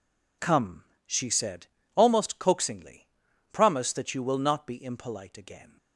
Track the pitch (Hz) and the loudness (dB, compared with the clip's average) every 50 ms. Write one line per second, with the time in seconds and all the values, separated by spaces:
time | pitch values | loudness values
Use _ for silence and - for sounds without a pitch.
0 | _ _ _ _ _ _ _ _ - 175 165 139 113 92 82 73 _ _ _ _ | _ _ _ _ _ _ _ _ 0 2 2 2 2 -2 -10 -16 _ _ _ _
1 | _ _ - - 135 117 - - 123 104 90 - - _ _ _ _ _ _ - | _ _ -6 -6 -4 -2 -4 -2 -2 -4 -8 -12 -18 _ _ _ _ _ _ 4
2 | 220 240 226 220 - - - _ - 185 175 - - - 117 95 - - - - | 6 6 6 2 0 -2 -10 _ 2 2 2 2 0 -6 -6 -12 -16 -20 -20 -20
3 | _ _ _ _ _ _ _ _ _ _ - - 214 214 156 127 123 - - - | _ _ _ _ _ _ _ _ _ _ 2 4 4 4 4 2 -4 -4 -4 -6
4 | 123 - - 135 123 127 135 135 135 147 151 143 _ - 120 123 135 127 123 113 | -6 -6 -6 -4 -2 -2 -2 0 0 0 0 -2 _ -12 -12 -10 -10 -12 -12 -10
5 | - 127 113 98 98 92 - 107 95 - 101 71 67 - _ _ _ _ _ | -10 -10 -10 -10 -12 -16 -18 -20 -18 -18 -20 -20 -20 -20 _ _ _ _ _